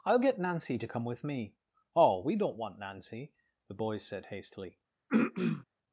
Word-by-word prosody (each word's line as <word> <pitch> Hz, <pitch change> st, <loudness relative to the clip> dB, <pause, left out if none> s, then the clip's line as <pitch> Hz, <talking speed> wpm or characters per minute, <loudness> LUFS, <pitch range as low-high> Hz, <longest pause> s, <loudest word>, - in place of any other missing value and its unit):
"I'll 245 Hz, -, +6 dB
get 265 Hz, -4 st, +4 dB
Nancy 165 Hz, -8 st, -1 dB
to 115 Hz, -, -5 dB
come 120 Hz, 0 st, -4 dB
with 120 Hz, 0 st, -6 dB
me." 130 Hz, -8 st, -5 dB, 0.4 s
"Oh, -, -, +8 dB
we -, -, +1 dB
don't 210 Hz, -, 0 dB
want 110 Hz, -5 st, -7 dB
Nancy," 100 Hz, +8 st, -10 dB, 0.3 s
the 100 Hz, -, -12 dB
boys 110 Hz, 0 st, -3 dB
said -, -, -6 dB
hastily. -, -, -10 dB
120 Hz, 160 wpm, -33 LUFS, 105-150 Hz, 0.4 s, Oh